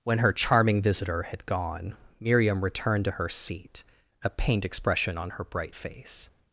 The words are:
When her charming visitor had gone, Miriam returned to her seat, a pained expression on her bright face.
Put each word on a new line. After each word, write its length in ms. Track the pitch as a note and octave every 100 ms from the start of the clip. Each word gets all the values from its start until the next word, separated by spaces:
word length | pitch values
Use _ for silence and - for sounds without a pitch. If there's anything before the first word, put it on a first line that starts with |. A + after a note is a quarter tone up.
When 160 | - A2+
her 140 | A#2
charming 480 | - - A#2+ A2 G#2
visitor 420 | G#2 F#2+ F2+ E2+
had 220 | - -
gone, 480 | - F#2 E2+ E2 F2+ - - _
Miriam 440 | A2+ A#2+ G#2+ F#2+
returned 420 | F#2+ - A2+ G#2
to 60 | G2
her 180 | - E2+
seat, 560 | - - F2+ - - - _ _ _
a 60 | -
pained 340 | - - G#2+
expression 540 | F#2+ - - F2+ - E2
on 140 | F2
her 120 | -
bright 320 | F2 F2 E2
face. 540 | - - D#2+ - - - _ _